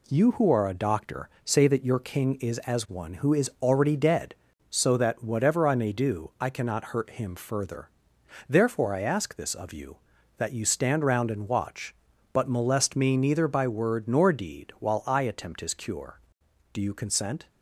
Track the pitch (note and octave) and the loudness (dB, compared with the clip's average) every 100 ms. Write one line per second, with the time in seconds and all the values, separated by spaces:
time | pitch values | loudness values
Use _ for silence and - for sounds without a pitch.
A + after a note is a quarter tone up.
0 | - C#3 A#3 B3 G#3 A#2 G2 F2+ G#2 G#2+ | 0 4 4 4 4 4 2 -2 0 0
1 | - C2 - _ - - C#3+ C3+ C3 B2+ | -2 -12 -12 _ 0 4 6 4 2 -2
2 | - C#3+ C3+ C3 A#2 A#2+ - A#2+ A2 F2+ | -2 -2 0 -2 -4 -4 -2 -4 -4 -10
3 | E2 F2+ C#3+ D3 C3+ _ B2+ C3+ C#3+ D3 | -10 -2 2 2 0 _ 2 4 2 4
4 | D#3 E3 - - _ _ _ - C3+ B2 | 4 2 -2 -16 _ _ _ -2 2 4
5 | A#2 - A2 A2+ C3+ E3 D3+ B2+ G#2+ G#2 | 2 0 -4 2 2 4 2 2 0 0
6 | C3+ F2+ D#2+ _ C3 - A#2 A2 - A#2+ | -2 -2 -8 _ -6 -4 -4 -4 -4 -6
7 | - - G#2 F2 - G#2+ F#2 C#2+ - _ | -6 -8 -8 -8 -6 -6 -6 -10 -16 _
8 | _ _ _ - - D3 A#3+ - A2 G2 | _ _ _ -20 2 4 4 2 -2 0
9 | G#2+ G3 - - D2+ - F2+ D2+ C2+ - | -2 -2 -6 -8 -10 -8 -10 -12 -14 -18
10 | _ _ _ _ A2+ B2+ G#2+ - B2+ D#3 | _ _ _ _ -6 -2 -4 0 0 2
11 | C#3+ B2 A#2 G#2 G2+ A#2 D2+ - - _ | 2 2 0 -4 -2 -2 -2 -12 -16 _
12 | _ _ _ C3 C3 B2 A#2+ C3+ - C3+ | _ _ _ -2 0 0 2 2 0 0
13 | C3+ C3 C3+ D3+ D#3 C#3 C3 G#2+ A2+ A2+ | 2 2 2 2 0 0 -2 -2 -2 -2
14 | G#2+ C3 F#3+ C3+ F2 C#2+ - - A2 G#2+ | 0 4 4 2 -6 -12 -18 -6 -2 -2
15 | - C3+ B2+ - F#2 E2 E2+ - - D#2+ | 0 0 0 -4 -10 -8 -8 -8 -8 -8
16 | C2+ - _ _ _ _ _ G#2+ G2+ G2+ | -10 -18 _ _ _ _ _ -4 -4 -4
17 | G#2 - G#2 D3+ - _ | -4 -4 -4 -6 -10 _